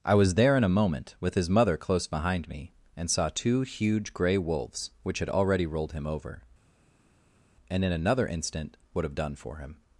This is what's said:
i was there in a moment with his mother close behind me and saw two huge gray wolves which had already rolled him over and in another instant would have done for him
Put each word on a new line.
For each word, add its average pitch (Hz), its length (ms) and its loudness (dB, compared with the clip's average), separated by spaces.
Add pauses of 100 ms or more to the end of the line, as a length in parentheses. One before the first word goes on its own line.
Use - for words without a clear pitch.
i 101 120 4
was 98 180 6
there 131 240 6
in 123 60 4
a 92 160 4
moment 80 400 0
with 90 140 -2
his 87 160 0
mother 98 260 4
close 90 320 -2
behind 85 400 -2
me 71 240 -12 (240)
and 85 140 -6
saw 80 180 0
two 123 340 0
huge 107 520 -2
gray 92 240 2
wolves 78 540 -4 (100)
which 92 180 -6
had 85 80 -2
already 95 380 2
rolled 78 260 -4
him 73 140 -8
over - 380 -8 (1300)
and 95 120 0
in 92 80 2
another 98 360 0
instant 78 500 -8 (160)
would 85 120 -2
have 71 100 -8
done 73 200 -4
for 65 220 -12
him 76 200 -14 (220)